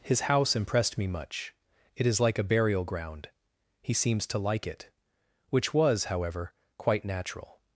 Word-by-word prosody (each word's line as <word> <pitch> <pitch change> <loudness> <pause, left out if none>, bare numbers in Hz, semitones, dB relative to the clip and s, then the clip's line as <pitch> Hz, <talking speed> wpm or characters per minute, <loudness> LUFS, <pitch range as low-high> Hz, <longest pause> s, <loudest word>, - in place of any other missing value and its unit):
His 130 - +2
house 140 -1 +4
impressed 115 +2 +1
me 100 -3 -1
much; 85 -6 -7 0.4
it 130 - -1
is 120 -4 +4
like 115 -3 +3
a 105 - +1
burial 105 -2 +2
ground, 80 -4 -8 0.5
he - - -3
seems 115 -3 +2
to 105 - -2
like 105 +2 -2
it, - - -10 0.6
which 130 +2 +1
was, 150 -10 +4
however, 85 -1 -5 0.2
quite 105 0 0
natural. 95 -2 -8
105 Hz, 165 wpm, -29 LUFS, 90-120 Hz, 0.6 s, house